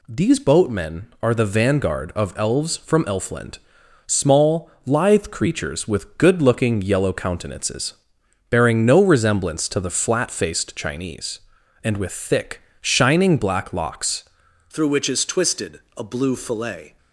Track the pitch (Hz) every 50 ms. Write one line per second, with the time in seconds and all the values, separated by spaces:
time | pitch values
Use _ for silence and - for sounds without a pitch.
0 | _ - 113 120 180 240 277 - - 139 143 175 185 - 113 95 82 78 80 82
1 | 110 - _ _ - 113 117 110 113 98 98 110 113 131 143 147 113 85 76 65
2 | 69 85 - - 107 90 - - 107 107 120 143 156 165 - - - - 160 160
3 | 160 - 101 95 - - 87 67 - - - - _ _ _ _ _ _ _ _
4 | _ - - - - 139 135 143 151 156 160 160 160 - _ _ _ 127 139 151
5 | 175 202 214 208 208 - - - 107 90 80 - - 71 69 - - - 104 98
6 | - - - - 147 180 190 175 147 127 117 - 131 120 117 107 92 98 98 95
7 | 98 95 92 - - 95 90 - - 73 64 - - - - 67 - - - _
8 | _ _ _ _ _ _ _ _ _ _ 120 120 120 117 113 113 113 120 135 180
9 | 202 190 160 120 107 110 104 98 95 85 76 85 - - - 104 92 87 - -
10 | - - 113 117 123 - - - 104 82 82 - - - - - - 76 73 78
11 | 92 87 - - - - - - - _ _ _ _ _ _ _ - 110 107 101
12 | 98 87 - - - - 143 120 - - - - _ _ _ _ - - - -
13 | 127 127 151 175 190 190 165 113 107 95 90 95 - - - 90 80 - - -
14 | - - - - - _ _ _ _ _ _ _ _ _ - 156 156 143 143 139
15 | - - 127 - - - - 185 175 - - - 104 85 76 - _ _ _ -
16 | 117 101 - 123 135 135 123 - - - 120 107 117 117 95 82 78 73 _ _
17 | _ _